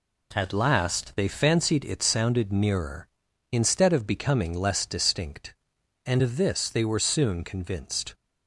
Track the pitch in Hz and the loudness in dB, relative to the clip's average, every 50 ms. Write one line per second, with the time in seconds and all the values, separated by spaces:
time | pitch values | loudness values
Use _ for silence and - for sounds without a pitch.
0 | _ _ _ _ _ _ - 107 95 87 98 98 113 143 139 101 87 87 - - | _ _ _ _ _ _ -4 -4 -2 0 0 0 2 2 2 2 2 0 -2 -4
1 | - - - - 98 95 - - - 151 165 170 - - 170 143 135 - 95 - | -6 -6 -4 -2 -2 -2 0 2 2 4 4 4 2 2 0 0 -2 -4 -6 -2
2 | - - - 113 113 120 120 123 113 98 101 101 104 104 98 92 80 71 - - | 0 0 2 2 2 2 2 0 0 2 2 2 2 2 2 0 -2 -4 -8 -12
3 | - _ _ _ _ _ _ _ _ _ - 117 113 - - - 190 185 170 135 | -14 _ _ _ _ _ _ _ _ _ 0 0 2 0 4 4 4 4 4 2
4 | 107 101 104 - - 139 139 123 87 82 85 87 95 101 98 - - - - 87 | 0 -2 -4 -2 0 0 2 2 0 0 -2 0 0 0 0 0 -4 -4 -4 0
5 | - - - - 90 73 71 - - - - _ _ _ _ _ _ _ _ _ | 0 0 0 -2 -6 -8 -10 -14 -16 -18 -20 _ _ _ _ _ _ _ _ _
6 | _ - 127 127 131 120 120 147 196 151 98 - - - - 117 113 110 110 104 | _ 0 2 2 2 2 2 0 0 0 0 -2 -4 -2 0 0 0 0 0 0
7 | - - - 160 147 110 90 87 85 - - 92 90 - 95 82 - - - - | 0 0 2 2 2 2 0 -2 -6 -6 -6 -8 -6 -6 -6 -8 -6 -6 -6 -6
8 | - - - _ _ _ _ _ _ | -6 -8 -16 _ _ _ _ _ _